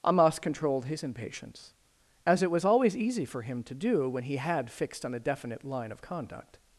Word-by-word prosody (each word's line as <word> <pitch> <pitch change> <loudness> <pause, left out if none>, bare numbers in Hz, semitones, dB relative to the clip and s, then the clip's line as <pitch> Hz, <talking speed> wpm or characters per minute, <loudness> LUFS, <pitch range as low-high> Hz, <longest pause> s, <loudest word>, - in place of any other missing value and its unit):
Amos 165 -2 +7
controlled 150 -5 -1
his 155 +3 -5
impatience, 130 -6 -10 0.5
as 175 +2 +6
it 185 - +4
was 170 +1 +1
always 230 +2 +6
easy 230 -4 0
for 125 - -7
him 120 +1 -6
to 125 +3 -12
do 145 - +2
when 130 -1 -4
he 140 +2 -3
had 140 -4 -1
fixed - - -5
on 125 - -4
a 120 - -5
definite 120 -2 -4
line 130 -5 -6
of 105 - -14
conduct. - - -10
145 Hz, 205 wpm, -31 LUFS, 125-170 Hz, 0.5 s, Amos